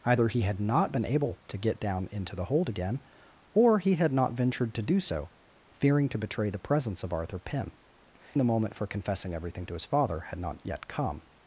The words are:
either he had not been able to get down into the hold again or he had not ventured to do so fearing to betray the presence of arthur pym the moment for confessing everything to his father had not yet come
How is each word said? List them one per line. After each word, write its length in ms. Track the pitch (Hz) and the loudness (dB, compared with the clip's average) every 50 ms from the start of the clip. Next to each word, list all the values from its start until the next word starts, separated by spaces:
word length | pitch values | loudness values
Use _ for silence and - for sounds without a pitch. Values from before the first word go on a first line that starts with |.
| - | 4
either 220 | 123 123 120 117 | 4 4 4 4
he 140 | 110 104 123 | 4 4 2
had 180 | 104 98 101 98 | 2 2 0 0
not 320 | 104 104 117 151 190 - | 0 2 2 2 2 2
been 140 | 147 131 104 | 0 -2 0
able 340 | - 131 147 - 120 - - _ | 2 0 0 0 0 -4 -8 _
to 100 | - - | -10 -8
get 220 | 101 107 110 107 - | -2 0 -2 -2 0
down 280 | - 104 95 92 92 - | -2 -2 -2 -2 -4 -4
into 240 | - 104 95 - - | -4 -6 -6 -6 -6
the 100 | 90 90 | -6 -4
hold 240 | - 131 165 180 - | 0 0 0 0 0
again 300 | 98 92 87 95 113 139 - - - - - - - - - - - | -2 -4 -2 -2 -4 -6 -8 -14 -20 -20 -20 -20 -20 -20 -20 0 4
or 260 | 202 240 233 214 202 | 6 6 6 6 4
he 160 | - 190 185 | 4 2 2
had 160 | 151 175 156 | 4 2 2
not 220 | 131 135 127 - 120 | 4 2 2 2 2
ventured 400 | 117 123 127 120 - 127 113 - | 2 2 0 2 0 -2 -2 0
to 80 | 117 | -4
do 180 | 104 123 185 202 | 0 2 2 2
so 300 | 180 - - 76 73 - - - - - - - _ - | 2 0 -2 -4 -4 -8 -14 -20 -20 -20 -20 -20 _ -20
fearing 380 | - - - 139 143 147 143 131 | -4 2 4 4 4 4 2 0
to 80 | - | 0
betray 320 | 110 104 101 - - 107 104 | -4 -4 -4 -2 -2 -2 -2
the 100 | 92 98 | -2 -6
presence 440 | - - 139 151 131 117 95 - - | -2 0 0 0 0 -2 -4 -4 -4
of 100 | 87 87 | -4 -4
arthur 260 | 82 82 - - 87 | -4 -4 -6 -8 -10
pym 320 | - - - 139 104 - - - _ _ _ _ - - _ - - - - | -8 -6 -6 -6 -6 -6 -12 -18 _ _ _ _ -20 -20 _ -20 -20 -4 -2
the 80 | 147 127 | 2 2
moment 300 | 120 113 113 110 - - | 4 4 2 0 -2 -2
for 120 | - 107 | -6 -6
confessing 480 | - - 104 - - 98 - - 92 85 | -4 -4 -6 -2 -2 -2 -2 -2 -4 -4
everything 320 | 80 82 87 - 98 90 | -4 -6 -6 -8 -8 -8
to 80 | - 85 | -8 -8
his 100 | 82 - | -8 -4
father 360 | - - 147 139 101 85 78 - - | 0 0 0 2 0 -2 -6 -6 -8
had 100 | - 90 | -8 -6
not 200 | 90 82 65 - | -6 -6 -6 -8
yet 240 | - - 80 - - | -8 -8 -8 -8 -10
come 360 | - - - 139 95 73 76 - - - _ _ | -8 -6 -4 -4 -4 -4 -6 -12 -20 -20 _ _